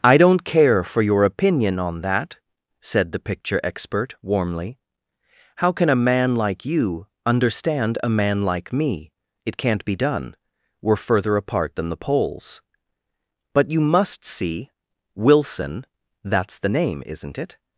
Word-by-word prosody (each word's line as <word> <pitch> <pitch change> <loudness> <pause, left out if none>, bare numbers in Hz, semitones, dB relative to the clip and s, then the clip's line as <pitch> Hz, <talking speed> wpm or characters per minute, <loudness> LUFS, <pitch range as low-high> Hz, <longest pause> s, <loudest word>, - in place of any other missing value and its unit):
"I 125 +3 +9
don't 180 +1 +6
care 150 - +4
for 110 +5 0
your 100 -1 +3
opinion 110 - +2
on 85 -2 -5
that," 95 0 -3 0.4
said - - +2
the - - -5
picture - - -4
expert, - - -4
warmly. 95 +2 -3 0.8
"How 180 +1 +2
can 175 -2 +1
a 130 -4 +3
man 125 0 +2
like 105 -3 -2
you 105 - -2 0.2
understand 120 +1 +1
a 120 - -2
man 100 -2 +1
like 90 -2 -3
me? 125 - -3 0.3
It - - -6
can't 110 -5 -1
be 100 -2 -4
done. - - -3 0.5
We're 110 -1 0
further 105 0 +2
apart 105 0 -3
than 85 - -5
the 85 - -9
poles." - - -2 0.9
"But 140 +2 +2
you 160 - +2
must 175 +6 +3
see, 85 -2 +2 0.4
Wilson 145 +7 +3 0.4
that's - - -1
the - - -2
name, 70 - -1
isn't 70 -1 -8
it?" - - -9
110 Hz, 150 wpm, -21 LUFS, 95-140 Hz, 0.9 s, I